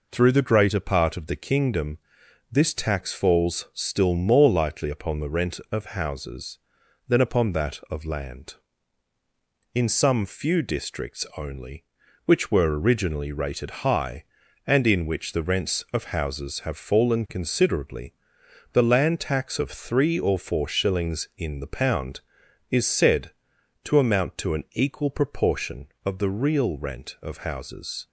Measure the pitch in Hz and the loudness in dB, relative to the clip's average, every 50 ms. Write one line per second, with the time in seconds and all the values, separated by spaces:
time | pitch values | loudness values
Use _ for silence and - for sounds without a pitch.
0 | _ _ - - 123 127 127 139 131 - 117 107 104 101 98 98 - - 98 90 | _ _ 2 4 6 6 6 4 4 6 6 6 6 6 2 0 0 2 4 4
1 | 82 80 - 87 78 - 78 - - - 135 143 139 131 104 82 76 76 78 - | 4 4 0 -4 -6 -6 -6 -6 -2 -2 0 0 2 2 0 0 -2 -2 -8 -10
2 | _ _ _ _ _ - _ _ _ _ 110 135 160 - - - - 113 104 90 | _ _ _ _ _ -20 _ _ _ _ 2 2 2 2 -2 -4 -2 -2 -2 -2
3 | - - - - - 95 87 85 85 87 85 - - _ _ - - - - - | -2 -8 -6 0 4 4 4 4 4 2 -2 -4 -12 _ _ -10 -10 -6 0 2
4 | 95 90 87 87 90 101 117 139 147 131 95 85 78 76 - - - 73 73 _ | 2 2 2 2 2 4 6 6 6 6 6 2 0 0 -2 -4 -6 -6 -6 _
5 | - 85 78 76 76 71 76 85 90 90 - - - _ - 110 - - - 101 | -4 -4 -4 -4 -4 -2 -2 -2 -2 -2 -4 -8 -8 _ -6 -6 -6 -8 -8 -6
6 | 80 76 69 65 - 57 60 65 - - - _ _ _ _ _ _ _ _ _ | -4 -4 -6 -8 -10 -12 -12 -12 -14 -14 -16 _ _ _ _ _ _ _ _ _
7 | _ - 123 120 127 - - 123 117 107 85 80 78 69 - - - _ 80 76 | _ 0 2 2 2 2 2 0 0 0 0 -2 -2 -2 -6 -10 -10 _ -8 -8
8 | 76 78 78 73 69 65 62 67 - - - _ _ _ _ _ _ _ _ _ | -6 -6 -6 -6 -6 -10 -12 -16 -18 -20 -20 _ _ _ _ _ _ _ _ _
9 | _ _ _ _ _ _ _ _ _ _ _ _ _ _ _ 120 123 113 - - | _ _ _ _ _ _ _ _ _ _ _ _ _ _ _ -2 0 0 0 2
10 | - 139 127 117 101 - - - - 151 180 175 123 - 78 69 - - - - | 2 2 2 2 -2 -4 -8 -6 -2 0 0 0 0 -2 -4 -4 -4 -8 -8 -8
11 | 62 62 _ - - - - - 76 71 69 65 64 64 71 78 _ _ _ _ | -10 -8 _ -10 -12 -10 -8 -8 -8 -8 -8 -10 -10 -12 -14 -14 _ _ _ _
12 | _ _ _ _ _ - 170 - - - 107 95 85 78 76 76 78 117 123 110 | _ _ _ _ _ 2 2 2 2 2 4 4 4 4 2 2 2 2 2 2
13 | 98 85 76 73 73 73 73 71 73 71 71 - 73 71 - - - 135 120 82 | 0 -2 -2 -4 -4 -6 -4 -4 -4 -4 -4 -8 -10 -10 -10 -4 -2 0 0 0
14 | 67 64 60 78 _ _ _ _ _ _ _ _ _ - 135 139 123 113 101 90 | -2 -4 -8 -12 _ _ _ _ _ _ _ _ _ 0 0 2 4 4 2 2
15 | 82 78 80 73 - - - 82 78 87 92 95 82 - - - - _ - 113 | 2 -2 -4 -4 -6 -4 -4 -2 0 0 -2 -2 -2 -4 -6 -6 -6 _ -4 -4
16 | - - - 82 73 71 71 71 71 69 - - - 82 78 - - - 104 110 | -4 -2 -4 -2 -2 -2 -4 -6 -8 -8 -8 -8 -8 -8 -8 -8 -2 2 4 4
17 | 120 120 117 117 110 - - 92 85 - - - 180 170 101 78 67 - 64 58 | 4 4 2 0 -2 -4 -6 -6 -6 -6 0 0 2 2 2 -4 -4 -6 -10 -12
18 | 62 - _ _ _ _ _ _ _ _ - - _ _ _ 123 120 117 120 131 | -12 -12 _ _ _ _ _ _ _ _ -20 -20 _ _ _ 4 4 6 4 4
19 | 143 160 170 - - - 143 135 131 - - - - - - - - - 117 127 | 4 2 0 -2 -2 -2 -2 -2 -2 -4 -4 -4 -4 -4 -6 -16 -6 0 2 2
20 | 143 165 165 - 73 98 98 90 - - 87 78 73 - - - - 101 92 87 | 4 2 0 0 2 2 0 0 0 -2 -2 -2 0 -2 -2 0 0 2 2 2
21 | 85 82 80 78 - _ _ - 87 78 73 69 69 - - - 131 131 113 76 | 0 -2 -2 -4 -8 _ _ -8 -6 -6 -6 -8 -8 -10 -4 -2 0 0 0 0
22 | 65 65 67 - _ _ _ _ _ _ _ _ _ _ - 123 - - - - | -4 -6 -12 -14 _ _ _ _ _ _ _ _ _ _ 0 0 0 0 2 4
23 | 175 135 80 73 - - _ _ _ _ _ _ _ _ _ _ _ - 147 147 | 4 4 4 4 -2 -8 _ _ _ _ _ _ _ _ _ _ _ 2 4 4
24 | 131 117 104 98 90 71 _ - - 95 78 78 - _ _ 110 131 143 - - | 4 4 2 2 0 -2 _ -6 -2 -2 -2 -2 -4 _ _ -2 -2 -2 -2 -4
25 | 147 143 - - 143 - - - 107 90 76 - - - - 67 69 _ _ _ | -4 -4 0 -2 -2 -2 0 0 0 2 2 0 -6 -8 -10 -12 -14 _ _ _
26 | _ 98 95 92 101 95 98 107 127 151 156 143 127 98 78 67 73 71 65 58 | _ -6 -2 0 -2 -2 0 0 -2 0 0 0 0 0 -2 -4 -6 -6 -6 -8
27 | 69 - - _ - 78 73 - - 80 71 65 62 - - 50 - - - - | -12 -16 -16 _ -10 -10 -10 -6 -6 -6 -6 -6 -10 -12 -14 -12 -12 -10 -12 -12
28 | - _ | -12 _